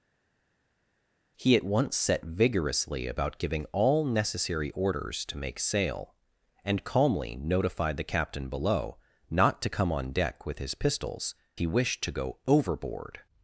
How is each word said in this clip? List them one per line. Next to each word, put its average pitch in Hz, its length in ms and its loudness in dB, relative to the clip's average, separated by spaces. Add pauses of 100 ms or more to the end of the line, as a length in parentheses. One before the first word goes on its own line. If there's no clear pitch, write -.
(1400)
He 127 200 6
at - 80 4
once 104 320 0
set - 280 0
vigorously 80 840 0
about 73 320 -4
giving 78 320 -2
all 135 340 2
necessary 90 680 0
orders 92 540 -2
to - 120 -10
make 67 220 -6
sail, 69 540 -2 (500)
and 101 200 -2
calmly 85 520 0
notified 80 640 0
the 76 60 -4
Captain 71 440 -2
below 69 500 -2 (320)
not 92 320 4
to 107 80 -2
come 90 220 2
on 67 200 -2
deck 78 340 0
with 73 140 -4
his 67 160 -4
pistols - 600 -2 (180)
he 87 120 -2
wished 117 360 0
to - 100 -4
go 65 340 -4
overboard! 85 720 0 (240)